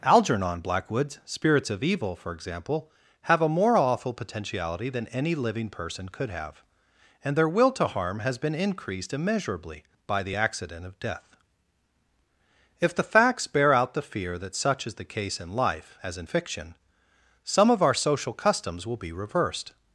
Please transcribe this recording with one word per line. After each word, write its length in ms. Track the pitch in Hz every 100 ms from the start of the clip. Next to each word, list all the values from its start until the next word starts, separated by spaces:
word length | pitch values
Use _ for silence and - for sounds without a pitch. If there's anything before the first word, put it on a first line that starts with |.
Algernon 580 | 131 214 202 110 92 87
Blackwood's 580 | 87 90 - 110 143 -
spirits 440 | - - 160 143 -
of 140 | 101
evil, 320 | 143 196 104
for 180 | 87 90
example, 560 | 82 95 85 - 151 156 _ _ _
have 200 | - 170
a 80 | 160
more 280 | 160 214 226
awful 360 | 131 120 127
potentiality 760 | 117 113 110 101 101 82 87 127
than 180 | 123 113
any 260 | 127 156
living 340 | 160 117 107 110
person 400 | - 85 - 92
could 220 | - 131
have, 320 | 85 76 - _ _ _ _ _ _
and 120 | 139
their 140 | 143 160
will 220 | 190 262
to 140 | 262
harm 340 | 135 104 90 104
has 200 | 107 120
been 160 | 151
increased 580 | 156 202 190 - 95 -
immeasurably 680 | 139 180 220 - 90 80 78 _ _ -
by 160 | 101
the 120 | 95
accident 520 | 98 110 - 82 85 92
of 120 | -
death. 360 | 117 85 _ _ _ _ _ _ _ _ _ _ _ _ _ _ _ _
If 160 | 170 -
the 80 |
facts 420 | - 220 240 247 -
bear 280 | 147 143
out 180 | 127 127
the 100 | -
fear 360 | - 110 90 87
that 180 | 95 -
such 300 | 143 131 -
is 80 |
the 100 | -
case 340 | 90 110 101 -
in 140 | 87
life 460 | 107 117 80 - -
as 140 | 92 87
in 120 |
fiction, 520 | 85 175 - - 82 - _ _ _ _ _ _ -
some 240 | - 220
of 120 | 233
our 120 | 156
social 400 | 120 151 143 -
customs 520 | - 208 196 - 85 101
will 120 | 117
be 160 | 85
reversed. 600 | 85 107 175 120 - - _ _